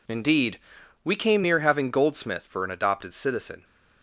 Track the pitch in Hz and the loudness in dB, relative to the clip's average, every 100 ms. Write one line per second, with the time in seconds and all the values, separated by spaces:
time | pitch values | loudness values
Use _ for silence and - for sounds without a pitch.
0 | - 113 113 156 120 92 _ - - _ | -8 -4 2 2 2 -4 _ -20 -20 _
1 | 156 208 226 214 175 165 151 147 135 135 | -6 -2 2 2 4 2 2 2 0 2
2 | 151 139 117 90 - 95 92 92 101 98 | 2 0 -8 -8 -6 -6 -6 -2 0 -2
3 | 90 - 139 120 - 85 _ _ _ _ | -6 -6 -4 -4 -8 -16 _ _ _ _